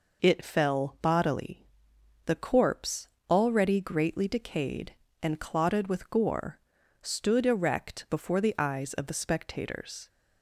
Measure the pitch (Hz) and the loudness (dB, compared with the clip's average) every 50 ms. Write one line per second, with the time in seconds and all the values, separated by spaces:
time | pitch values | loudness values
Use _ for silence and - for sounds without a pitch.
0 | _ _ _ _ - 180 165 - - - - 165 151 143 139 135 139 143 - _ | _ _ _ _ 4 4 4 4 -2 -2 0 2 2 2 2 0 -2 -4 -6 _
1 | - 160 165 170 175 160 - - - - - - - _ _ _ _ _ _ _ | 2 4 4 4 4 2 0 -2 -4 -10 -14 -18 -20 _ _ _ _ _ _ _
2 | _ _ _ _ _ - 160 - - - - 254 220 143 - - - - - - | _ _ _ _ _ -2 -2 -2 -2 2 4 4 4 4 2 -2 -6 -8 -8 -8
3 | - _ _ _ _ - 170 190 220 240 226 214 190 190 196 202 185 - 196 156 | -10 _ _ _ _ 2 4 4 4 4 4 4 4 4 2 0 -2 -2 0 0
4 | 156 165 - - 196 196 - 240 - - - 160 143 127 127 - - - - _ | 0 0 0 -2 -2 0 -2 -4 -4 -4 -4 -4 -2 -2 -4 -6 -10 -12 -14 _
5 | _ _ _ _ - 160 156 156 - - - 160 160 175 202 208 202 190 185 185 | _ _ _ _ -2 -2 -2 -2 -6 -2 0 2 2 2 2 0 0 -2 -4 -4
6 | - _ - 226 220 175 71 - - - - _ _ _ _ _ _ _ _ _ | -6 _ 0 2 2 2 0 -2 -6 -8 -14 _ _ _ _ _ _ _ _ _
7 | - - - - - 202 226 254 240 247 240 196 175 151 127 - - - - - | -10 -8 -8 -2 0 2 2 2 2 2 0 2 0 0 -2 -2 -6 -10 -16 -16
8 | - _ 156 151 - - 170 196 202 220 - - 147 143 139 135 139 - - - | -6 _ -6 -4 -2 -2 0 2 2 0 0 0 -2 -2 -2 -4 -6 -6 -6 -8
9 | 143 139 156 - - - 165 156 - - - 151 - - - - - - - - | -6 -6 -6 -8 -2 -2 -4 -4 -4 -10 -8 -8 -8 -8 -8 -10 -10 -14 -14 -16
10 | - _ _ _ _ _ _ _ | -16 _ _ _ _ _ _ _